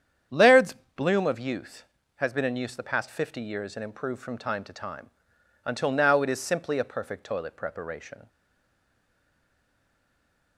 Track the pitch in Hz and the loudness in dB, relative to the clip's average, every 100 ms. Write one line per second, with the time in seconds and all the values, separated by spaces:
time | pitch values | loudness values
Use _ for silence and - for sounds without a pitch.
0 | _ _ _ 135 226 262 190 - _ - | _ _ _ 8 10 10 6 -8 _ -2
1 | 147 196 180 113 127 113 - - - _ | 0 2 0 -2 -4 -6 -8 -20 -20 _
2 | _ _ 131 131 131 123 123 - - 127 | _ _ -2 0 0 -2 -6 -8 -4 -4
3 | - - 151 - 107 104 101 110 107 107 | -4 -6 -6 -6 -6 -6 -6 -8 -10 -8
4 | 135 120 - 117 120 104 101 92 101 71 | -8 -8 -8 -8 -6 -6 -8 -12 -12 -12
5 | - _ _ _ _ _ - 120 151 135 | -16 _ _ _ _ _ -8 -2 -2 4
6 | 143 143 135 127 - 170 - 143 117 - | 4 4 2 -4 -2 -4 -2 -4 -2 -6
7 | - 98 - 95 80 - 82 95 82 78 | -8 -12 -6 -6 -6 -8 -8 -8 -10 -10
8 | - - 113 _ _ _ _ _ _ _ | -12 -20 -20 _ _ _ _ _ _ _
9 | _ _ _ _ _ _ _ _ _ _ | _ _ _ _ _ _ _ _ _ _
10 | _ _ _ _ _ | _ _ _ _ _